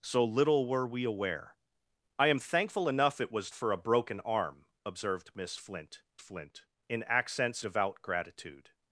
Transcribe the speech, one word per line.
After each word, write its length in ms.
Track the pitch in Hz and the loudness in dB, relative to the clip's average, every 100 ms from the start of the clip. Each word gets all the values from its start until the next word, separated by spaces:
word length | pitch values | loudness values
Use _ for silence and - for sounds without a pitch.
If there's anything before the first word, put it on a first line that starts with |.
So 220 | - 127 | 0 2
little 440 | 117 117 147 147 123 | 4 4 4 4 4
were 200 | 131 127 | 0 0
we 160 | 123 | -2
aware!" 540 | 123 101 95 78 - _ _ _ _ _ _ - | -2 0 -2 -2 -8 _ _ _ _ _ _ 2
"I 100 | 147 | 4
am 120 | 139 | 4
thankful 500 | - 170 208 208 170 | 2 0 2 0 0
enough 320 | 135 143 - | 4 2 2
it 100 | 120 | -2
was 220 | 110 95 | -2 -4
for 180 | - 113 | -4 0
a 60 | 95 | 0
broken 420 | 110 120 117 101 | 4 2 2 -6
arm," 440 | 113 110 82 69 _ _ | -2 0 0 -6 _ _
observed 480 | 101 90 107 92 - | -12 -6 -4 -4 -6
Miss 220 | 95 90 - | -10 -8 -8
Flint 460 | - 92 76 - _ - | -10 -10 -10 -20 _ -20
Flint, 480 | - 90 76 - _ _ _ | -12 -12 -12 -18 _ _ _
in 140 | 117 | -6
accents 580 | 107 120 - - 123 117 | 0 0 0 -2 -2 -2
devout 420 | 107 101 98 - | -4 0 0 -2
gratitude. 680 | - 87 85 - 82 69 - _ _ | -4 -4 -4 -12 -16 -16 -20 _ _